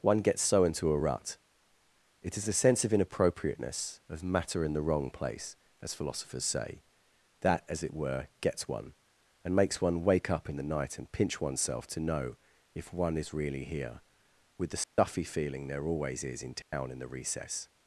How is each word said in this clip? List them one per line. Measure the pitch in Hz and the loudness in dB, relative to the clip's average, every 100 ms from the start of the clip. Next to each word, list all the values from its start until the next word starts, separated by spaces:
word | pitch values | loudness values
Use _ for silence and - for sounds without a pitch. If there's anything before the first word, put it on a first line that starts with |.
One | 101 107 | 6 6
gets | 101 - | 4 2
so | - 101 | 4 6
into | 87 78 80 | 6 4 2
a | 76 | 4
rut. | 76 60 - - _ _ _ _ _ _ _ _ | 2 0 -6 -14 _ _ _ _ _ _ _ _
It | 90 104 | -8 -4
is | 101 | -2
a | |
sense | 101 131 123 | 6 6 6
of | 107 | 4
inappropriateness, | 104 92 - 90 - 78 - 62 - - - - | 4 2 4 4 4 -4 -2 -6 -6 -8 -10 -12
of | 82 | -8
matter | 90 92 - 90 | 0 0 0 -2
in | 78 | 0
the | 76 | 0
wrong | 76 76 67 | 2 0 0
place, | - 64 57 - - _ _ | -4 -6 -6 -12 -16 _ _
as | - | -12
philosophers | - 73 64 - 64 | -6 -6 -6 -8 -6
say, | - 65 57 - _ _ _ _ _ _ | -2 -2 -4 -10 _ _ _ _ _ _
that, | 95 85 - | 2 2 0
as | 80 | -6
it | 80 | -4
were, | 78 69 65 71 _ | -4 -2 -2 -6 _
gets | 160 - - | -2 0 -6
one, | 58 52 - _ _ _ _ | -6 -8 -18 _ _ _ _
and | 87 | 0
makes | 95 98 - | 4 4 4
one | 90 85 | 2 4
wake | 92 92 - | 4 4 2
up | 80 - | -2 -2
in | 71 | -6
the | |
night | 71 78 67 - | -2 -2 -2 -6
and | 69 | -10
pinch | - 98 - | 0 0 0
oneself | 76 65 - 60 - | -4 -2 -2 -4 -6
to | - | -4
know | 80 78 64 57 _ _ _ | -2 0 -2 -8 _ _ _
if | 82 - | -12 -8
one | 87 85 80 | -2 0 0
is | 76 | -2
really | 78 73 67 | -4 -4 -4
here, | 67 78 62 58 _ _ _ _ _ - | -6 -6 -6 -10 _ _ _ _ _ -6
with | 85 | -4
the | 98 | -4
stuffy | - - 101 - | -2 2 2 0
feeling | 82 85 73 67 69 | -2 -2 -2 -4 -4
there | 69 76 | -4 0
always | 80 71 64 | 0 -2 -4
is | 67 62 | -6 -6
in | 64 | -10
town | 64 - 71 65 | -12 -6 -4 -4
in | 64 | -6
the | 64 | -8
recess. | 64 - - - - - _ | -8 -6 -8 -6 -10 -10 _